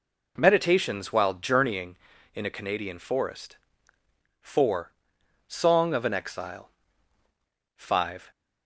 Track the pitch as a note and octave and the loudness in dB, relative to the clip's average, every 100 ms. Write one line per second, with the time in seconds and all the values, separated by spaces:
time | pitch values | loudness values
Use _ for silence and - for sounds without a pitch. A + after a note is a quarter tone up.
0 | _ _ _ - E3 G3+ E3+ F3+ - G2+ | _ _ _ 4 4 4 2 0 0 -6
1 | F#2 A2 G2 F#2 F#2+ C3 C3+ F#2+ F2+ F#2 | 0 2 2 0 0 2 2 -2 -8 -16
2 | _ _ _ - G2+ - G2 G#2+ G2+ F2 | _ _ _ -8 -8 -8 -8 -6 -8 -12
3 | - C3 G2+ - - - _ _ _ _ | -6 -4 -4 -8 -18 -20 _ _ _ _
4 | _ _ _ _ - - B2+ F#2 E2 _ | _ _ _ _ -2 2 2 0 -8 _
5 | _ _ _ _ _ - E3+ E3+ E3+ C3+ | _ _ _ _ _ 0 4 4 2 -2
6 | A2+ G2 - - F2+ F#2+ - _ _ _ | -2 -4 -6 -12 -12 -14 -18 _ _ _
7 | _ _ _ _ _ _ _ _ - F#2 | _ _ _ _ _ _ _ _ -2 -2
8 | E2+ F2+ - _ _ _ | -2 -10 -20 _ _ _